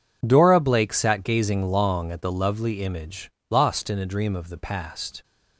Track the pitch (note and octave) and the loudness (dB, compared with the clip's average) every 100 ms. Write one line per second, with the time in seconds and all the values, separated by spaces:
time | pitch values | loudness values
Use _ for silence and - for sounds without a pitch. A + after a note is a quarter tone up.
0 | _ _ A2+ C3+ F3 F3+ C3+ A#2 A2 - | _ _ 4 6 8 6 4 2 2 0
1 | A2 G#2 G2 A2+ G#2 G2 F#2+ G2 G2+ F2+ | 0 0 0 0 2 0 0 2 2 0
2 | E2+ E2+ F#2 F#2 F#2+ G#2+ A#2 G2+ F#2+ E2+ | -4 -6 -6 -2 -2 -2 -6 -4 -6 -6
3 | D#2+ F#2 - _ _ A#2 C#3+ - - G2+ | -10 -14 -18 _ _ 2 2 -2 -6 -6
4 | F#2+ G2+ G#2+ F#2+ F2 E2 - G2 D#2+ - | -4 -4 -2 -4 -8 -12 -8 -8 -8 -12
5 | - - _ _ _ | -14 -14 _ _ _